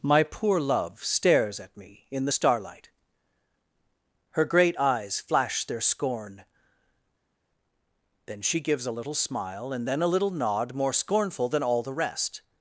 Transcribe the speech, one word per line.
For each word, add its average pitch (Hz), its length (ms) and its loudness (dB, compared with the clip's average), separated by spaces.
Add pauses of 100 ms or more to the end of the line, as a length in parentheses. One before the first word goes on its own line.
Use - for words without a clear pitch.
My 147 200 6
poor 196 360 0
love 107 440 -2
stares 123 560 2
at - 180 -16
me 101 320 -20
in 135 160 -4
the 139 80 0
starlight. 113 600 0 (1400)
Her 156 140 2
great 175 320 4
eyes 123 420 0
flash 135 460 0
their 117 160 -4
scorn. 107 640 -4 (1800)
Then 104 140 -10
she 160 220 -2
gives 139 240 0
a 127 60 -4
little 117 220 -6
smile 110 600 -4
and 120 120 -4
then 143 160 0
a 175 60 2
little 185 220 2
nod 123 440 0
more 135 200 0
scornful 185 560 0
than 147 120 2
all 120 200 2
the 131 120 -8
rest. - 480 -4 (180)